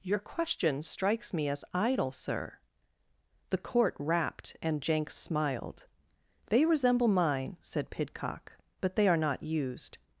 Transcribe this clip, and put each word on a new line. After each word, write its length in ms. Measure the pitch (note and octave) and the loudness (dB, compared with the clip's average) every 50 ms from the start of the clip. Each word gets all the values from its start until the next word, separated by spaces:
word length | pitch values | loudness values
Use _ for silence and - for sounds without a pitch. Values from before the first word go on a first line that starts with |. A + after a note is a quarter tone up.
| - | 0
"Your 160 | F3+ G3+ A3 | -2 -2 -2
question 640 | _ - - - E4 - - - - D#3+ C#3 C#3 | _ -6 -4 -2 -2 -2 -2 0 0 0 0 0
strikes 520 | D#3+ - - - F#3 G3 A3+ A3+ - - - | -4 -6 -4 -2 0 0 0 0 -4 -4 -2
me 140 | D#3+ D3 | -2 0
as 160 | C#3+ C#3+ C#3+ - - - | 0 -2 -4 -6 -4 -2
idle, 380 | F3+ G3+ A#3+ C4 A3 D3+ C3 | 0 0 2 2 0 0 -2
sir." 460 | C3+ - - - A#2+ E2+ D#2 - - _ _ _ _ _ _ _ _ _ _ _ _ _ _ _ _ _ _ _ | -2 -4 -4 -2 -2 -4 -4 -8 -12 _ _ _ _ _ _ _ _ _ _ _ _ _ _ _ _ _ _ _
The 60 | G3 | -4
court 380 | F#3 - - - A#3+ A#3 E3+ - - | -4 -4 0 2 4 2 2 0 -2
rapped, 560 | C#3+ D3+ E3+ E3+ D#3 A#2+ - - - - - - | -2 0 2 2 0 -2 -4 -8 -10 -10 -10 -4
and 200 | - D#3+ D#3 D3 | -2 0 0 0
Jenks 340 | - - D#3 D#3 D3+ - - | 2 2 2 2 0 -4 -6
smiled. 720 | - - - D#3+ D3+ D#3 C#3+ C3+ - - - - - - _ _ _ _ _ _ _ _ _ _ _ _ | -10 -4 -2 0 0 0 0 -2 -4 -6 -8 -10 -12 -18 _ _ _ _ _ _ _ _ _ _ _ _
"They 180 | - G#3 B3+ D#4 | 2 4 4 6
resemble 420 | E4 E4 C#4+ - B3 B3 A#3+ B3 | 4 4 4 4 2 4 4 4
mine," 500 | A3+ G3 F#3 E3+ D#3 C#3 C3 C3+ - - - | 4 4 4 4 2 2 0 -2 -6 -8 -12
said 280 | _ - - D3+ C#3+ - | _ -6 -4 -4 -4 -4
Pidcock. 640 | - - D3+ D3 _ - - - - - _ - - - _ _ _ _ | -4 -4 -4 -4 _ -6 -6 -6 -6 -8 _ -20 -20 -20 _ _ _ _
"But 160 | - F#3 - | -4 -2 2
they 120 | - G#3 | 2 4
are 100 | G3 E3+ | 4 4
not 260 | D#3+ D#3 D3+ C3 - - | 4 2 0 -2 -2 -4
used." 540 | D3+ D#3+ D#3 C#3 B2+ B2 - - - - _ _ _ _ _ | -2 -2 -2 -2 -2 -4 -8 -12 -14 -14 _ _ _ _ _